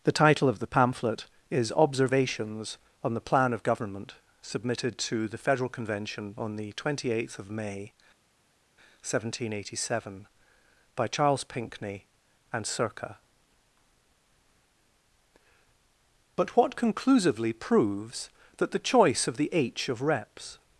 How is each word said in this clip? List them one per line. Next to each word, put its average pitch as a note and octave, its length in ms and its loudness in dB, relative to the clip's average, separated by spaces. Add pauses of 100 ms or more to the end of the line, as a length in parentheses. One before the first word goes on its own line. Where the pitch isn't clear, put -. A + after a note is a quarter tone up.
The D3+ 80 4
title D3+ 380 6
of G#2 80 0
the A2+ 100 -6
pamphlet B2 600 2 (240)
is B2 220 0
'Observations C3 1040 0 (240)
on A#2+ 100 -2
the A2+ 80 -2
plan C3 320 2
of A2 80 -4
Government G#2 540 -4 (260)
submitted A#2 560 -4
to A2 300 -2
the G#2+ 100 -8
Federal B2+ 320 0
Convention G#2 680 -6
on A2 160 -6
the G#2+ 180 -10
twenty D3 320 -6
eighth A2+ 320 -4
of G2+ 140 -14
May, G#2 400 -8 (1080)
seventeen A2+ 520 -4
eighty - 360 -8
seven, G#2 380 -6 (680)
by A#2 100 0
Charles C#3+ 380 0
Pinckney, G2+ 600 -10 (480)
and A2 140 -6
circa'. - 540 -4 (3250)
"But - 200 0
what B3+ 180 6
conclusively F3 800 2
proves A2+ 800 0 (280)
that - 140 0
the - 80 -2
choice F#3+ 480 4
of B2 80 -4
the D3 160 -2
H. D3+ 360 -2
of A#2+ 140 -4
Reps. - 560 -4 (220)